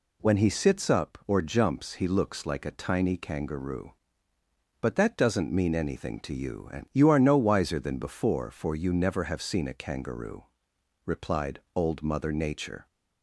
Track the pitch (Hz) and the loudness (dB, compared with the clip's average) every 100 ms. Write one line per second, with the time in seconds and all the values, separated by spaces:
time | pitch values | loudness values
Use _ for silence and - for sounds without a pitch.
0 | _ _ 107 104 104 - 196 196 - 113 | _ _ 2 4 4 4 2 2 2 0
1 | 76 - - 98 80 117 104 65 - - | 0 -8 0 0 2 2 2 0 -8 -4
2 | 90 95 85 - 80 71 - - - 92 | 0 0 -2 -6 -6 -6 -8 -8 -2 0
3 | 90 90 - 76 71 71 67 64 50 _ | 0 -2 -6 -6 -6 -6 -6 -8 -12 _
4 | _ _ _ _ _ _ _ _ 117 - | _ _ _ _ _ _ _ _ -2 2
5 | 220 - 120 101 67 90 87 82 76 65 | 0 4 2 2 0 2 2 0 -2 -6
6 | 65 55 - 67 65 53 50 - - 131 | -8 -8 -8 -6 -6 -8 -12 -14 -4 4
7 | 151 147 131 143 107 104 85 76 71 67 | 6 8 6 6 6 4 2 -2 -4 -6
8 | 69 - 120 73 58 - 85 78 92 90 | -8 -2 -2 0 -4 -6 -4 -2 0 0
9 | 92 90 85 80 - 98 67 65 - 67 | 0 -2 -4 -6 -4 -4 -4 -8 -8 -8
10 | 64 60 55 50 _ _ _ _ _ _ | -6 -8 -10 -12 _ _ _ _ _ _
11 | - 82 - 80 71 - _ 92 82 78 | -6 -6 -2 -2 -2 -8 _ -2 0 0
12 | 78 76 78 76 78 76 - - _ _ | -2 -2 -2 -2 -2 -6 -10 -14 _ _
13 | _ _ | _ _